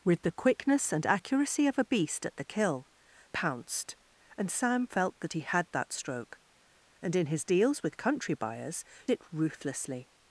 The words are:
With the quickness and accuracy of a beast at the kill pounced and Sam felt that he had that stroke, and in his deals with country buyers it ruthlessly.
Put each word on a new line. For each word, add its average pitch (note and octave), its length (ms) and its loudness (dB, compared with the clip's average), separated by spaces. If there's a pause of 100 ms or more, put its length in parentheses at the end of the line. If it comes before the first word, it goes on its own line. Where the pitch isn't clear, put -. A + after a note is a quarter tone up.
With F3 200 4
the F3 80 2
quickness - 600 2
and D#3 140 0
accuracy - 600 2
of C4+ 100 2
a B3+ 80 2
beast G3 400 0
at - 140 -6
the C#3 60 -8
kill E3 440 0 (400)
pounced - 680 -4 (420)
and F#3+ 140 -2
Sam B3 340 0
felt F#3+ 360 0
that D#3+ 120 -6
he D#3+ 80 -2
had F3 300 0
that - 200 -4
stroke, - 480 -8 (640)
and E3+ 140 -2
in E3+ 120 2
his D#3 180 -2
deals G#3+ 360 4
with D#3+ 140 -2
country B3 400 0
buyers A#2+ 480 -6 (280)
it - 100 0 (100)
ruthlessly. C#3+ 760 -4 (220)